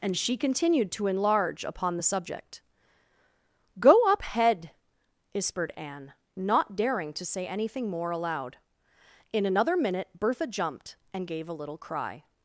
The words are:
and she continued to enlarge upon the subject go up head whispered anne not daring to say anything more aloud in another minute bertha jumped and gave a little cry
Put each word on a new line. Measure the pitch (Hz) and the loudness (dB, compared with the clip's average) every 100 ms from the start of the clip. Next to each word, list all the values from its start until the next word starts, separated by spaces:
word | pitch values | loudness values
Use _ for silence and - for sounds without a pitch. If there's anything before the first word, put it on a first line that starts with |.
and | 202 175 | -2 -2
she | - | -2
continued | 240 277 262 339 320 196 | 0 0 2 2 4 2
to | - 196 | 0 0
enlarge | 190 208 214 170 156 | 2 2 2 0 -4
upon | - - 180 175 | -10 -4 -2 0
the | |
subject | 170 190 170 - _ - _ _ _ _ _ _ _ _ _ _ _ - | -2 -2 -4 -10 _ -20 _ _ _ _ _ _ _ _ _ _ _ 6
go | 233 427 440 | 10 10 8
up | 403 | 2
head | - 226 233 196 165 _ _ _ _ _ _ | 0 2 2 2 -6 _ _ _ _ _ _
whispered | 202 - - 165 - | -6 -4 -4 -6 -6
anne | 151 143 139 - _ - | -12 -12 -16 -20 _ -8
not | 190 240 - 190 | 0 0 0 -2
daring | 233 226 151 | 0 0 -4
to | 151 185 | -8 -8
say | 196 180 | -8 -6
anything | 196 220 262 226 | -4 -4 -4 -4
more | 170 170 | -2 -4
aloud | 170 170 156 127 - _ _ _ _ _ - _ | -4 -4 -4 -6 -12 _ _ _ _ _ -20 _
in | 220 196 | -2 2
another | 185 233 359 | 2 2 2
minute | 226 180 - - | 0 -2 -6 -2
bertha | 214 262 302 | -2 0 -4
jumped | 202 165 135 - - _ | -2 -4 -4 -18 -20 _
and | 190 175 | -8 -6
gave | 160 160 | -6 -6
a | |
little | 160 147 156 | -8 -8 -10
cry | - 156 113 117 _ _ | -8 -6 -6 -8 _ _